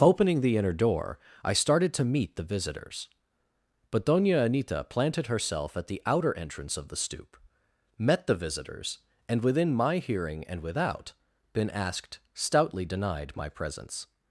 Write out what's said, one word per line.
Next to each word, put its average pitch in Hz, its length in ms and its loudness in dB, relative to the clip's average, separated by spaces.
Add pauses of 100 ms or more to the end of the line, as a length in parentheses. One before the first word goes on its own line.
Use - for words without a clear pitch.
Opening 175 400 6
the 123 160 4
inner 98 160 2
door, 85 460 0 (240)
I 101 100 0
started 165 400 4
to 143 100 0
meet 123 320 0
the - 80 -6
visitors; 85 640 -6 (840)
but 110 140 0
Doña 175 380 4
Anita 117 400 0
planted 151 440 -2
herself 82 500 -2
at 87 80 -6
the 98 220 -8
outer 151 280 2
entrance 76 400 -8
of 73 120 -8
the - 80 -12
stoop, - 420 -8 (640)
met 139 260 2
the 127 80 2
visitors, 76 680 -6 (300)
and 117 140 0
within 143 320 2
my 143 240 0
hearing 82 460 -4
and 87 160 -8
without 92 520 -6 (400)
been 107 160 0
asked - 500 -6 (140)
stoutly 147 500 2
denied 85 520 -4
my 73 120 -6
presence. - 600 -8 (240)